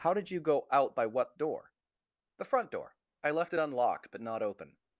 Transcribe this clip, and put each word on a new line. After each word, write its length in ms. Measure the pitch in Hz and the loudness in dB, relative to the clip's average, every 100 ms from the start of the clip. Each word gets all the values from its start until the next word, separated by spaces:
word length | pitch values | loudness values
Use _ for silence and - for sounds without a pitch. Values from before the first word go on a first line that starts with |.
"How 140 | 165 | 2
did 160 | 196 185 | 0 -2
you 100 | 180 | -2
go 240 | 156 143 - | 2 2 4
out 240 | 139 135 | 4 4
by 100 | - | 2
what 320 | 113 120 120 - | 0 0 -2 -2
door?" 360 | 151 98 - _ _ _ _ _ _ - | -4 -4 -10 _ _ _ _ _ _ -14
"The 80 | |
front 260 | - 262 208 | 0 0 0
door. 260 | 87 71 _ _ _ | -8 -10 _ _ _
I 80 | 147 | -2
left 240 | 156 170 | -2 -2
it 100 | 170 | -2
unlocked, 540 | 156 127 117 85 - | -2 2 0 0 -8
but 80 | 120 | -10
not 240 | 113 113 | -6 -4
open. 340 | 107 98 76 71 _ | -4 -4 -16 _ _